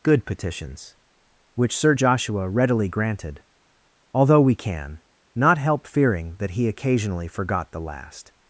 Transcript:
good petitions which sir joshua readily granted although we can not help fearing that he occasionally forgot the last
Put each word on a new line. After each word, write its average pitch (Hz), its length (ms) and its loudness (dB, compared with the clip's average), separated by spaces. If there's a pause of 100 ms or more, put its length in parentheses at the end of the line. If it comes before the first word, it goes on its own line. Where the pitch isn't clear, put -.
good 151 220 2
petitions 82 680 -10 (580)
which 120 240 -2
sir 151 180 4
joshua 123 560 0
readily 113 400 2
granted 101 540 -4 (720)
although 139 260 6
we 135 140 6
can 76 460 -8 (340)
not 151 240 4
help 147 300 -2
fearing 90 500 0
that 98 140 -6
he 113 180 -2
occasionally 107 600 -2
forgot 92 440 -6
the 82 80 -8
last 73 540 -14 (160)